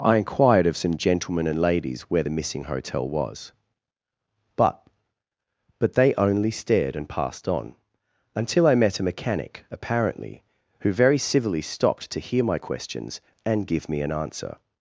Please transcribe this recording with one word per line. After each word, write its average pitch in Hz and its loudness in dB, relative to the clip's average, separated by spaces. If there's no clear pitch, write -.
I 110 6
inquired 107 4
of 82 2
some 85 -2
gentlemen 87 0
and 80 -2
ladies 82 0
where 85 0
the 73 -2
missing 76 -6
hotel 67 -6
was; 69 -6
but - 2
but - 0
they 131 6
only 101 2
stared 90 0
and 76 -8
passed - -6
on; 60 -4
until 120 0
I 143 6
met 110 2
a 92 0
mechanic, 87 -6
apparently, 104 -4
who 101 2
very 127 4
civilly 113 0
stopped - -2
to - -6
hear 123 -2
my 87 0
questions 60 -10
and 107 0
give 80 -2
me 76 -2
an 73 -2
answer. - -8